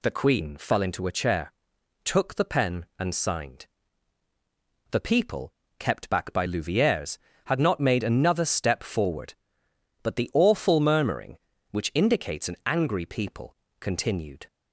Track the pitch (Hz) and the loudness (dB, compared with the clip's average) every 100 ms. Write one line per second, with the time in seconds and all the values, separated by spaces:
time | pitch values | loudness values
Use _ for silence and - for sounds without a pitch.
0 | 120 - 139 120 76 73 - 107 95 90 | -2 2 2 2 -2 -10 0 2 2 -2
1 | 92 - 127 92 73 _ _ _ _ _ | -4 0 0 0 -2 _ _ _ _ _
2 | - 185 - - 190 143 98 87 85 - | 0 0 0 -4 -2 0 0 -4 -10 -6
3 | 92 - - 85 71 64 - _ _ _ | -4 -2 -2 -4 -6 -14 -20 _ _ _
4 | _ _ _ _ _ _ _ _ _ - | _ _ _ _ _ _ _ _ _ -4
5 | - 240 - 67 65 _ _ _ - - | 2 0 0 -8 -10 _ _ _ -4 -4
6 | - 90 - 95 90 87 80 98 143 85 | -2 -2 0 -2 -2 -4 -2 0 2 0
7 | 73 - _ _ - 131 151 - 139 127 | -6 -14 _ _ -4 2 2 2 2 2
8 | 113 120 160 165 160 - 117 117 - - | 2 2 2 2 -2 0 0 -2 -2 0
9 | 98 78 64 - _ _ _ _ _ _ | 0 -2 -10 -18 _ _ _ _ _ _
10 | 117 - 120 143 196 214 - 160 151 156 | -6 -4 0 4 6 6 4 4 4 4
11 | 131 65 50 - _ _ _ 104 - - | 2 -2 -8 -20 _ _ _ -6 -2 2
12 | 214 226 - 78 - 82 - 160 156 98 | 2 2 -2 -6 -6 -6 -2 0 0 -2
13 | 85 - 101 - 60 _ _ _ - 90 | -4 -6 -6 -8 -16 _ _ _ -4 -2
14 | - 95 76 67 - _ _ | -2 -2 -6 -14 -20 _ _